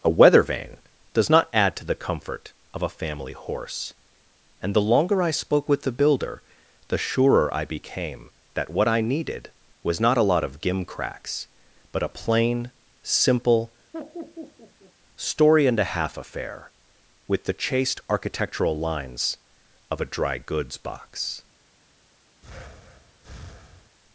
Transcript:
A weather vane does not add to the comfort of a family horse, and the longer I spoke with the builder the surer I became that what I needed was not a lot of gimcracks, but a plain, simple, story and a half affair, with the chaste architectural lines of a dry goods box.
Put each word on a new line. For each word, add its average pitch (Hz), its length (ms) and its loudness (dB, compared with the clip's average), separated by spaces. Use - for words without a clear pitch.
A 85 60 4
weather 120 320 8
vane - 360 -6
does 110 160 0
not 160 240 4
add 101 220 2
to - 100 -14
the 80 80 -4
comfort - 600 -8
of 85 80 -4
a 87 80 -2
family 73 440 -8
horse, - 600 -10
and 98 140 -4
the 104 80 4
longer 160 400 2
I 175 80 0
spoke - 400 -2
with 143 140 2
the 135 80 0
builder 127 500 0
the 95 100 -2
surer 104 560 4
I 76 120 -4
became 76 680 -10
that 78 160 -4
what 95 160 2
I 113 140 2
needed 113 500 -4
was 85 160 -2
not 120 160 4
a 117 80 4
lot 87 200 4
of 71 180 -8
gimcracks, - 840 -6
but - 100 -2
a 87 60 -2
plain, 120 640 0
simple, 120 720 2
story 151 500 4
and 117 140 4
a 92 100 0
half 80 260 -2
affair, - 540 -12
with 98 160 -2
the - 100 -2
chaste - 460 -2
architectural 98 680 -2
lines 73 580 -4
of 78 80 -4
a 78 60 -4
dry 69 320 -4
goods 69 400 -6
box. - 680 -10